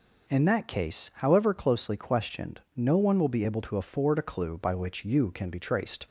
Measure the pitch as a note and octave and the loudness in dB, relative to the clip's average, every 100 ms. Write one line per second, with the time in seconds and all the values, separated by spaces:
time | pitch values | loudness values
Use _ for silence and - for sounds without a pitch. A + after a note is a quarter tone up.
0 | _ _ _ C3+ D#3+ A3+ - G#2 D#2+ - | _ _ _ 2 4 2 0 -4 -2 -4
1 | - - C3+ F#3 G#3+ F#3+ C#3 A#2 - G#2 | -8 -2 4 6 4 2 2 2 0 -6
2 | - B2 A2 - - - _ - A#2+ F3 | 0 -2 -2 -8 -10 -12 _ -2 2 4
3 | G3+ G3 D3 A#2+ G#2+ A2 - G2+ - - | 4 2 2 2 0 -2 -2 -4 -4 -2
4 | C#3+ D3+ - - E2+ E2 F#2 F#2 F2+ - | 0 0 -2 -4 -4 -2 -2 -2 -4 -6
5 | G2+ C#3 G#2+ - F#2 F2 - A#2 - - | 0 0 0 -2 -6 -6 -4 -4 -4 -10
6 | - | -12